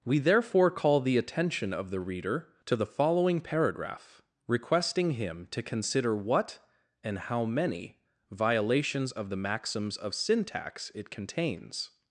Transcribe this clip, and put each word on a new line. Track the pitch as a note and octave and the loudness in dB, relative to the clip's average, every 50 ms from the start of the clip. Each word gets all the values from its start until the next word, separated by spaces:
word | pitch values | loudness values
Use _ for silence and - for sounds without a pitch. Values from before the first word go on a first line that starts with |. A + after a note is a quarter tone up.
| _ | _
We | A#2+ C#3 | 2 2
therefore | D3+ C3 D#3+ G3 A#3 A#3 - - F#3 F#3 F3 | 4 6 6 4 4 2 4 4 6 6 6
call | F3 - - D3+ D3 C#3+ | 4 4 4 4 6 6
the | B2+ C3 B2+ | 4 4 4
attention | A#2+ A2+ - - E3 E3+ F3 - - A#2 G2 F#2 | 4 2 2 -2 0 0 0 0 -2 -4 -2 -2
of | E2 G2 F#2 | -4 -4 -2
the | G2 F#2+ | -4 -4
reader | F2+ F#2 F#2 F2+ E2 F#2 A#2 E3 - _ _ _ _ | -2 -4 -6 -4 -4 -4 -4 -4 -6 _ _ _ _
to | - C3 | 0 0
the | A2 A2 | 0 0
following | - - - C#3+ D#3 E3+ F3+ F3 F3+ F3 E3 | -4 0 0 2 4 4 4 4 2 2 0
paragraph, | - - D#3 D#3+ D#3 G#2+ - - D#2+ - - - - - - - _ _ _ _ _ | -2 -2 0 2 2 2 0 -2 -8 -8 -8 -12 -16 -20 -20 -20 _ _ _ _ _
requesting | - A#2+ A#2+ - - D#3+ F3 F3 - - F3+ F3+ E3+ | 0 0 0 2 2 0 2 2 0 0 0 0 0
him | C#3+ A2 A2 F2 D#2+ E2+ F2+ - | 0 -2 -4 -4 -6 -8 -12 -8
to | - B2+ | -8 -8
consider | A2 - B2+ A2+ G#2 - - C3+ A#2+ A#2 A2 | -6 -4 -4 -4 -2 0 0 0 2 2 0
what, | G#2 G2 G#2+ B2+ F3+ A3 - - - _ _ _ _ _ _ _ _ - | 0 0 2 2 2 0 -2 -10 -20 _ _ _ _ _ _ _ _ -6
and | A2 G2+ F#2+ | -6 -6 -4
how | - - A#2+ A#2+ A#2 | -4 -4 -2 -2 0
many, | A2+ A2+ C#3+ F3 D#3+ F#2 F2 F#2+ - _ _ _ _ _ _ _ _ | 0 0 0 0 -2 -4 -6 -10 -14 _ _ _ _ _ _ _ _
violations | G#2 G2 A2 A2+ A#2 A2 G#2 G#2+ B2+ C#3+ C#3+ - - C#3 C3+ B2+ | -2 0 2 2 4 2 4 4 4 2 2 0 -2 -2 -2 -2
of | - G#2+ G#2+ G2 | -4 -6 -6 -4
the | G2 | -4
maxims | F#2+ G2 G2 G#2 A2+ - - - G#2+ G#2 G#2 G2+ | -4 -2 -2 -2 -2 -4 -4 -4 -2 -2 -2 -4
of | - - G#2 - | -6 -6 -6 -4
Syntax | - - - G#3+ A#3 G3+ - - F2 D#2 D2+ - - - - - | -4 0 2 2 2 0 -2 -6 -8 -8 -8 -10 -10 -14 -12 -10
it | G#2+ G#2 - | -12 -12 -10
contains. | - - G2+ - - - E3+ D3+ F#2+ D#2+ - A#2+ - - - - _ _ _ _ | -10 -10 -10 -6 -4 -4 -2 -2 -4 -6 -10 -12 -10 -10 -10 -10 _ _ _ _